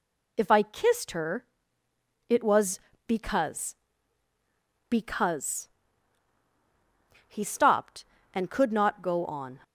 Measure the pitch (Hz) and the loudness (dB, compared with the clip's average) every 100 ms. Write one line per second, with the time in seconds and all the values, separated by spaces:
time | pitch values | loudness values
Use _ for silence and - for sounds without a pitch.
0 | _ _ _ - 214 214 208 - 453 453 | _ _ _ -4 4 4 4 0 2 2
1 | - 175 160 220 _ _ _ _ _ _ | -4 -6 -6 -6 _ _ _ _ _ _
2 | _ _ _ 233 220 208 202 - _ _ | _ _ _ 0 4 4 2 -6 _ _
3 | - 226 - 196 151 - - - _ _ | -6 -6 -2 -2 -2 -6 -12 -14 _ _
4 | _ _ _ _ _ _ _ _ _ 233 | _ _ _ _ _ _ _ _ _ -2
5 | - - 196 156 - - - _ _ _ | -2 -2 -2 -2 -6 -10 -12 _ _ _
6 | _ _ _ _ _ _ _ _ _ _ | _ _ _ _ _ _ _ _ _ _
7 | _ _ _ - 208 - 277 135 - - | _ _ _ -8 -8 2 4 4 -2 -20
8 | - _ _ 190 185 - 262 214 208 - | -20 _ _ -6 -4 0 2 2 0 0
9 | 180 175 170 147 131 127 _ | -4 -4 -4 -8 -10 -14 _